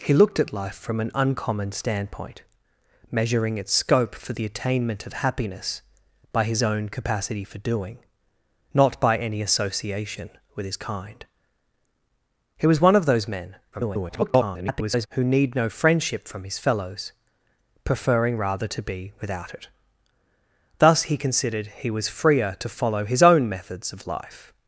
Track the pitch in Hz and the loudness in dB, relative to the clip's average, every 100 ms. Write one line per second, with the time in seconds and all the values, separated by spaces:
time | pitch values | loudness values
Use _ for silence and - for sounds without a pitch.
0 | - 143 208 - - 107 98 - - 113 | 4 6 6 6 -2 -2 -6 -8 -6 -4
1 | 110 - 135 127 - 104 98 - - 104 | -2 0 0 0 -2 -4 -4 -4 -4 -4
2 | 101 - 95 - _ _ _ _ _ _ | -4 -8 -12 -14 _ _ _ _ _ _
3 | _ 113 113 117 110 110 95 - - 135 | _ -2 0 0 0 -4 -2 -4 4 2
4 | 117 - - 117 107 - 127 131 117 104 | 2 -6 -10 -6 -6 -4 -2 0 -2 -4
5 | 127 - 131 - 107 92 - - _ _ | -8 -4 -2 -2 -6 -6 -10 -10 _ _
6 | _ _ _ 113 110 113 113 107 107 - | _ _ _ -2 0 0 0 -2 -4 -6
7 | 117 104 - 104 98 104 120 117 92 120 | -4 -4 -4 -8 -8 -8 -4 -4 -4 -14
8 | _ _ _ _ _ _ _ 131 135 - | _ _ _ _ _ _ _ 4 4 4
9 | 120 113 113 107 107 - 101 - 104 98 | 2 2 -2 -4 -2 0 -2 -4 -6 -6
10 | 104 - 85 _ _ - 98 - - 101 | -6 -10 -12 _ _ -10 -8 -8 -8 -8
11 | 104 - - _ _ _ _ _ _ _ | -10 -16 -20 _ _ _ _ _ _ _
12 | _ _ _ _ _ _ 160 156 180 202 | _ _ _ _ _ _ 4 6 6 6
13 | 151 117 104 98 90 - _ - 117 101 | 4 2 0 -8 -10 -18 _ -6 -4 -2
14 | 87 - - 131 107 87 95 - 107 120 | -6 -4 2 2 2 -4 -4 -4 -2 -2
15 | 107 - 127 135 139 123 113 - 160 165 | -2 -2 2 2 2 0 -2 2 2 2
16 | - 110 - 98 95 - 139 110 92 95 | 0 -6 -8 -12 -10 -2 0 0 -2 -10
17 | - _ _ _ _ _ _ _ - 135 | -14 _ _ _ _ _ _ _ -4 0
18 | - 117 120 117 98 98 107 - 104 92 | 2 2 2 0 -2 -2 -4 -6 -6 -8
19 | 95 - 101 90 85 - - _ _ _ | -10 -10 -8 -8 -8 -16 -18 _ _ _
20 | _ _ _ _ _ _ _ _ 160 160 | _ _ _ _ _ _ _ _ 6 6
21 | - 147 135 127 123 107 104 - 123 110 | 0 -2 0 0 -2 -4 -6 -6 -4 -4
22 | - - 160 143 101 92 117 - 120 107 | -4 2 4 4 2 -4 -10 -2 -2 0
23 | 104 123 170 165 117 92 - 92 - 95 | -2 6 8 8 4 -4 -8 -10 -10 -10
24 | - 80 - - - _ | -8 -8 -8 -20 -20 _